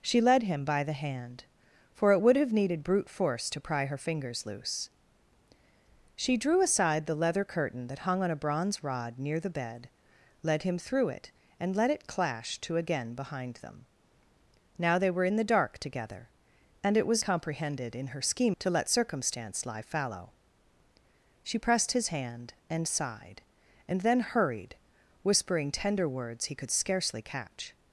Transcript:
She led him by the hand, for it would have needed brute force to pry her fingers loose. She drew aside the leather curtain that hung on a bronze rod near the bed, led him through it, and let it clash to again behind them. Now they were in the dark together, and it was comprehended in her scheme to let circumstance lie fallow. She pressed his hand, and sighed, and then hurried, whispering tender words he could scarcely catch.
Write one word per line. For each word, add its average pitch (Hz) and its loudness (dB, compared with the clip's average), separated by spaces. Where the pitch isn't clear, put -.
She - 4
led 247 6
him 151 -2
by 147 0
the 147 -2
hand, 131 -8
for 202 6
it 190 6
would 240 10
have 277 2
needed 190 2
brute 190 2
force 139 -2
to 147 -6
pry 143 -2
her 139 -6
fingers 135 -4
loose. - -6
She 254 0
drew 320 4
aside 160 2
the 160 0
leather 165 2
curtain 123 -4
that 135 -10
hung 185 0
on 180 0
a 160 0
bronze 156 -2
rod 123 -6
near 147 -2
the 185 -4
bed, 120 -8
led 156 0
him 180 0
through 247 0
it, - -10
and 185 -2
let 233 2
it 302 -4
clash 127 -4
to 165 -2
again 151 -2
behind 127 -8
them. - -16
Now 170 4
they 185 4
were 180 2
in 190 2
the 226 2
dark 208 2
together, 113 -10
and 202 4
it 220 4
was 226 2
comprehended 147 -2
in 131 -6
her 131 -8
scheme 233 2
to - 0
let 170 2
circumstance 127 -2
lie 110 -6
fallow. 117 -4
She - -2
pressed 233 2
his 247 0
hand, 120 -6
and 160 0
sighed, 113 -6
and 180 0
then 233 4
hurried, 135 0
whispering 175 2
tender 196 0
words 120 -6
he 143 -8
could - -10
scarcely 185 0
catch. - -10